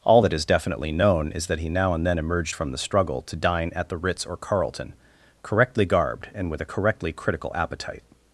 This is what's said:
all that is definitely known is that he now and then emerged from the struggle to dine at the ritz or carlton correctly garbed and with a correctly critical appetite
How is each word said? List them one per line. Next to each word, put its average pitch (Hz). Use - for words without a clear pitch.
all 113
that 90
is 76
definitely 78
known 82
is 85
that 82
he 85
now 92
and 82
then 87
emerged 82
from 78
the 65
struggle 87
to -
dine 85
at 90
the 95
ritz 87
or 87
carlton 69
correctly 107
garbed 80
and 92
with 76
a -
correctly 95
critical -
appetite -